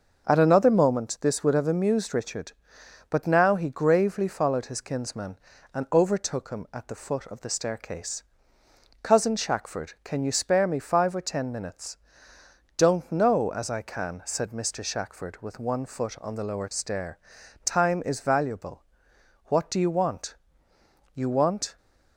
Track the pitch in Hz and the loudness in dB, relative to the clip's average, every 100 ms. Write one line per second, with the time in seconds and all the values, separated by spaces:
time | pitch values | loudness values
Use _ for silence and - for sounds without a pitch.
0 | _ _ - 151 160 180 247 214 143 123 | _ _ 2 6 8 8 8 6 6 4
1 | 113 - 147 - 151 147 147 170 196 226 | -4 0 0 2 2 2 0 0 2 0
2 | - 123 - 110 - _ _ - - - | 0 -4 -4 -10 -12 _ _ -20 -20 -20
3 | _ 151 170 165 185 196 160 - 151 170 | _ -2 2 4 4 2 -2 0 4 4
4 | 202 190 196 - 147 131 - 123 - 131 | 2 -2 -6 0 0 0 -4 -12 -6 -6
5 | 120 113 98 95 _ - _ 135 131 160 | -6 -8 -10 -10 _ -20 _ -8 2 4
6 | 185 202 - 135 - 110 - 117 - 110 | 4 0 -2 -8 -6 -12 -10 -14 -12 -14
7 | - 135 - 113 117 - 117 110 - 85 | -6 -6 -6 -12 -8 -6 -6 -8 -10 -10
8 | - - _ _ _ _ _ _ _ _ | -8 -12 _ _ _ _ _ _ _ _
9 | - 220 226 220 - 120 - 92 80 - | 4 4 6 -2 -2 -2 -4 -10 -10 -14
10 | - 143 139 - - 185 190 151 - 170 | -6 -4 -2 -4 2 2 2 -2 0 2
11 | 180 185 - 151 127 120 95 - - - | 2 -2 -6 -6 -4 -6 -10 -12 -16 -16
12 | _ _ - - - _ _ - 165 180 | _ _ -20 -20 -20 _ _ 4 4 4
13 | - 165 226 202 110 110 117 110 - - | -2 2 4 4 0 -4 -6 -6 -6 -6
14 | 90 90 - - 110 113 110 - 104 117 | -6 -8 -10 -6 -6 -4 -8 -6 -6 -6
15 | 92 - 87 - 107 - 120 127 131 - | -8 -10 -12 -10 -14 -8 -4 -4 -6 -6
16 | 113 - - 110 104 101 98 - - 98 | -6 -6 -10 -6 -6 -6 -6 -8 -6 -6
17 | 90 - _ - - - - 180 175 175 | -6 -12 _ -20 -20 -8 -2 2 2 0
18 | - 139 - 135 143 104 87 - _ _ | -4 -4 0 2 0 -6 -12 -14 _ _
19 | _ _ _ _ _ 156 - 190 175 170 | _ _ _ _ _ -2 0 -2 0 0
20 | 180 101 - - _ _ _ _ _ _ | -2 -4 -14 -18 _ _ _ _ _ _
21 | _ - 127 127 156 202 - - _ _ | _ -6 -2 2 2 0 -8 -12 _ _
22 | _ | _